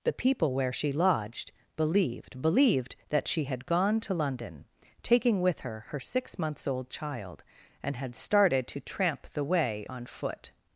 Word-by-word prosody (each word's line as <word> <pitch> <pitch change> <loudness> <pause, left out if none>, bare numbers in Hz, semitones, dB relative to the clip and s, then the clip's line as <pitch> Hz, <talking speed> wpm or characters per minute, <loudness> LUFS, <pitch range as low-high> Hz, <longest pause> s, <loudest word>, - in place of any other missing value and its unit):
The 480 - +2
people 235 - +2
where 130 -1 0
she 145 +2 +1
lodged 140 - +1 0.3
believed 155 -6 0
believed 160 - +4
that 150 - +1
she 160 - +4
had 130 -2 -5
gone 195 +6 +3
to 205 -4 -2
London, 125 - -4 0.4
taking 235 -4 +4
with 180 -3 +2
her 110 -3 -8
her 145 - -4
six 255 - -1
months 155 -4 -3
old 130 -2 -2
child, 130 - -7 0.4
and 140 - -2
had 125 -1 -6
started 175 -7 +4
to 140 - -5
tramp 175 +2 -1
the 145 - -1
way 140 - 0
on 125 -2 -8
foot. - - -6
145 Hz, 165 wpm, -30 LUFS, 130-185 Hz, 0.4 s, believed